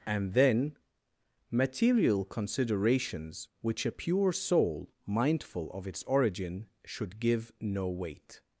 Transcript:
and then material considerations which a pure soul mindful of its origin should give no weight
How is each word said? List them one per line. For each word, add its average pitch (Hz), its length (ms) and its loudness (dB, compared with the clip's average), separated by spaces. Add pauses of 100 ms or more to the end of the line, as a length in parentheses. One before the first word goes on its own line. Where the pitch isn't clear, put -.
and 101 280 -2
then 131 440 2 (720)
material 131 720 2
considerations 104 1200 -2 (120)
which 113 240 -2
a 113 60 0
pure 190 400 0
soul 92 580 0 (160)
mindful 110 680 0
of 92 160 -10
its 92 160 -10
origin 101 640 0 (180)
should 107 340 -8
give 117 400 0
no 98 300 -2
weight 90 520 -8 (180)